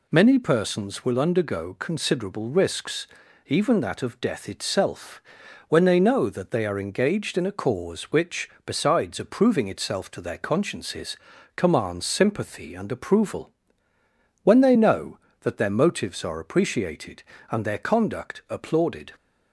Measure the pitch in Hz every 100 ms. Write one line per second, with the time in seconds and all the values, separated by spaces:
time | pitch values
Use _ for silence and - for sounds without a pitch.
0 | _ 151 226 269 247 123 95 - 98 -
1 | 131 120 156 180 170 90 85 95 - 160
2 | - 143 98 101 110 160 170 - - -
3 | - - _ _ _ 156 208 214 107 -
4 | 123 - 107 80 - 101 - - 160 -
5 | - - _ - - - _ 156 185 180
6 | 202 262 120 98 95 117 107 101 101 98
7 | 131 208 202 190 180 - 143 95 85 82
8 | - 147 170 - - _ - - 143 160
9 | 92 87 104 - 220 180 98 92 - 98
10 | - - 87 80 - 160 202 85 78 -
11 | - - - - - - 180 151 92 90
12 | - - 202 208 117 - 92 87 101 127
13 | - 202 202 85 - _ _ _ _ _
14 | _ _ _ _ - 240 269 240 214 90
15 | 73 - _ _ 123 - 104 104 165 -
16 | 104 - 92 80 80 - 202 - 90 73
17 | - - _ - - 110 107 104 - 226
18 | 196 87 - - _ 107 - 160 165 80
19 | - - _ _ _